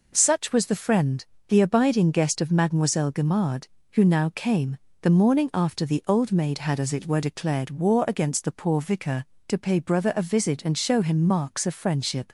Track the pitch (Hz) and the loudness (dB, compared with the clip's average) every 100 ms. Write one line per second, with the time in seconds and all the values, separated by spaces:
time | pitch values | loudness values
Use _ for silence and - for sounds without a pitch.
0 | _ - - 311 - 247 - 190 - 208 | _ -2 0 0 0 -2 0 -4 0 2
1 | 139 131 - - _ 202 190 226 269 233 | 2 -2 -8 -20 _ 4 4 2 2 4
2 | 170 160 151 - 160 170 165 160 156 165 | 2 2 0 -2 0 2 2 2 0 0
3 | 147 139 151 202 165 131 - - _ - | -2 -2 -2 0 -2 -4 -10 -20 _ 2
4 | 190 160 160 - 240 208 135 139 _ _ | 4 4 0 -4 -2 -2 -2 -6 _ _
5 | 175 175 214 269 294 185 170 - 151 151 | 2 4 4 2 0 -2 -2 -4 -4 -2
6 | - 208 247 180 147 139 147 139 139 143 | 0 0 2 0 0 -4 -4 -2 -2 -4
7 | 160 156 151 - 160 139 131 143 180 233 | -2 -2 -2 -4 -4 -4 -4 -4 0 0
8 | 240 208 151 143 - - 175 156 151 202 | 0 -2 -2 -2 -6 -4 -2 -2 -2 -4
9 | 147 131 - - - 196 190 185 - 175 | -2 -6 -6 -18 -6 -6 0 -2 0 0
10 | 202 208 170 220 196 143 160 151 - 247 | 0 -2 -2 -2 -2 -4 -4 -4 0 0
11 | 160 160 170 185 139 - 185 - 202 147 | 2 2 2 0 -2 -6 -6 -4 -2 -2
12 | - 131 123 | -2 -6 -8